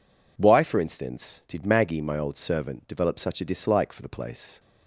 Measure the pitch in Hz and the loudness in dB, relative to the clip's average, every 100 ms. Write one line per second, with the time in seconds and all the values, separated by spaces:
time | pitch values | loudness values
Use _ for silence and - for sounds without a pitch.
0 | _ _ _ - 104 123 165 104 80 - | _ _ _ 4 8 8 6 0 -2 -6
1 | 65 64 - - _ 80 95 113 95 80 | -8 -8 -12 -14 _ -6 2 4 4 -2
2 | 76 76 73 - - 80 65 67 - 80 | -2 -2 -4 -6 -2 -2 -2 -10 -12 -2
3 | 85 - 95 - 82 90 - 104 78 - | -2 0 -6 -6 -4 -4 2 2 2 -8
4 | - - 60 - - - _ _ | -14 -10 -10 -10 -14 -16 _ _